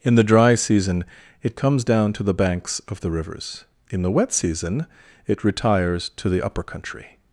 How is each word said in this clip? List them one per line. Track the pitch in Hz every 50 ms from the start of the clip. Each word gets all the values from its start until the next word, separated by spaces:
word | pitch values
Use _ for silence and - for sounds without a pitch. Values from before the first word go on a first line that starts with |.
| _
In | 139 120
the | 117 110
dry | 107 110 110 117 120 120
season, | 113 - - 107 101 92 92 90 87 87 - - - - - _ _ -
it | 120 -
comes | - - 135 143 131 117
down | 127 113 110 107 104 104
to | - 104
the | 101 92
banks | 92 98 92 87 87 - - - - _
of | - 98 -
the | - 87
rivers; | 82 82 80 - - - - - - - - _ _ _ _ _
in | - 92
the | 90 90
wet | 104 156 240 262
season, | - - - 87 80 82 - 85 98 143 165 _ _ _ _ _ _ _ _
it | - 110 - -
retires | 107 95 - - 117 104 95 90 87 87 87 - -
to | _ - - 101
the | 90 92
upper | - 101 _ - -
country. | - - - - - - - - - _ _ _ _